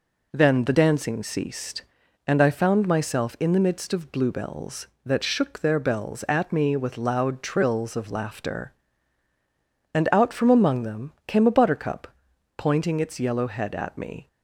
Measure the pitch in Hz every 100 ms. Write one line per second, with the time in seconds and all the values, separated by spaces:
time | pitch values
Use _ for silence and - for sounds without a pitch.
0 | _ _ _ 139 147 131 120 135 160 151
1 | 120 113 - - - - - - _ _
2 | _ _ - 143 143 143 180 202 196 160
3 | 156 131 117 - 165 185 185 180 - 185
4 | 151 131 127 - - 73 - - - _
5 | 127 135 - - 269 - 156 156 135 110
6 | 107 113 - 151 - 160 147 139 127 120
7 | 120 123 131 131 - - 135 113 113 117
8 | 107 107 107 - - - 62 _ _ _
9 | _ _ _ _ _ _ _ _ _ 156
10 | 156 190 240 - 240 247 180 127 110 107
11 | 143 _ - 214 226 226 220 147 - -
12 | - _ _ _ _ - 151 147 170 160
13 | 156 - 123 120 123 107 104 92 - -
14 | - - - _